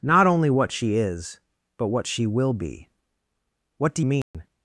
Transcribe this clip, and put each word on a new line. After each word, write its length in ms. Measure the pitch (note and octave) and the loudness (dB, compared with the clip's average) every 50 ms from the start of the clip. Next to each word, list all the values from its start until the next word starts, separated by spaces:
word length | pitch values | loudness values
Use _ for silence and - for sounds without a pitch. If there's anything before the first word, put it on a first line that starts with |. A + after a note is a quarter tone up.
"Not 240 | - C3+ E3 F#3 G3 | 0 2 4 4 6
only 240 | F#3 F3 E3 D#3+ D3 | 4 4 4 2 4
what 220 | C3 C3 B2+ A2 | 4 2 2 0
she 240 | - - A#2+ A2 G#2 | -2 -2 -2 0 0
is, 440 | A2+ A2 G2 F2 E2+ F2 - - _ _ _ _ _ _ _ _ | 0 0 0 -4 -6 -8 -12 -14 _ _ _ _ _ _ _ _
but 100 | - A#2+ G2+ | -6 -4 -2
what 180 | A#2 A#2+ - | -2 -2 -2
she 180 | - - - A#2 | -4 -4 -2 -2
will 280 | G#2+ G#2 B2 C3 C3+ A#2+ | -2 0 0 0 0 -2
be." 360 | G2 F2+ D2 A1+ - - _ _ _ _ _ _ _ _ _ _ _ _ _ _ _ _ _ _ | -2 -6 -8 -10 -14 -18 _ _ _ _ _ _ _ _ _ _ _ _ _ _ _ _ _ _
"What 160 | _ - D#3+ - | _ -4 -2 0
do 100 | E3 D#3 | 0 0
mean?" 400 | C3 C#3 C#3 - _ - E2 - _ _ _ | 0 0 0 -2 _ -12 -18 -18 _ _ _